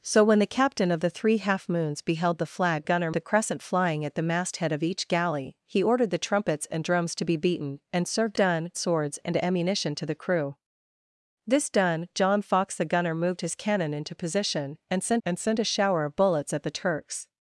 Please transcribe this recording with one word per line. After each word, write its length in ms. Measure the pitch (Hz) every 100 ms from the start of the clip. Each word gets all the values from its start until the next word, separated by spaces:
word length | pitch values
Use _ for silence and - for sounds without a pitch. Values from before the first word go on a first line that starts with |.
So 200 | - 220
when 160 | 214 214
the 80 | 202
captain 420 | - 269 - 180
of 120 | 170
the 100 | 175
'Three 260 | - 220 220
Half 320 | 196 190 -
Moons' 320 | 170 156 147
beheld 380 | - 160 175 165
the 80 | 165
flag 400 | - 180 156
gunner 300 | 147 175 165
the 80 | 165
crescent 400 | - 214 - 160
flying 420 | - 185 180 151
at 120 | 147
the 80 | -
masthead 500 | 160 170 180 - 160
of 100 | 151
each 260 | 165 - -
galley, 480 | 170 175 151 131 _
he 200 | _ 202
ordered 260 | 190 247 226
the 100 | 165
trumpets 480 | - 202 208 151 -
and 120 | 160
drums 320 | 160 175 170 -
to 80 |
be 120 | 165 160
beaten, 440 | 180 170 143 139 _
and 140 | 175 175
served 320 | - 220
done 380 | 208 190 165 170 -
swords 400 | 190 165 147 -
and 180 | - 156
ammunition 520 | 180 185 170 202 160
to 100 | 147
the 100 | 151
crew. 400 | 151 - 175 143 139 _ _ _ _ _ _ _ _ -
This 240 | 269 -
done, 380 | 208 180 160 175
John 300 | - 190 208
Fox 340 | - 190 196 -
the 80 |
gunner 300 | 160 175 175
moved 260 | 160 175 180
his 140 | 170
cannon 400 | - 214 208 160
into 200 | 147 151
position 600 | 170 170 196 208 160 139 151 _
and 120 | 190
sent 200 | - 233 180
and 120 | 175
sent 220 | - 220
a 60 |
shower 400 | 208 - 196 175
of 120 | 147 -
bullets 380 | 196 160 143
at 80 | 151
the 80 | 156
Turks. 580 | - 185 151 - - - _